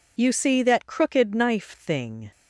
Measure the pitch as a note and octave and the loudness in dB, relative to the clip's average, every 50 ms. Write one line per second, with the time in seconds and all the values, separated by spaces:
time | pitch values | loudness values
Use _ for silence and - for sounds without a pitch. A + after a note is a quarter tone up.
0 | _ _ _ - A#3+ C4 A#3 - - C#4 C4 B3+ B3 B3 A#3+ A3 _ - - - | _ _ _ 0 0 0 0 0 0 2 2 2 4 2 2 2 _ -8 -2 -2
1 | D#4+ - - C4+ B3 G3+ G3+ A3+ A#3+ A#3+ A#3 G3+ - - - _ - - D#3+ C3+ | -2 2 2 0 0 2 0 0 0 0 0 -2 -4 -10 -20 _ -6 -4 -4 -4
2 | A#2+ A2+ A2 A2+ A2 G#2 _ _ _ | -4 -8 -12 -14 -14 -16 _ _ _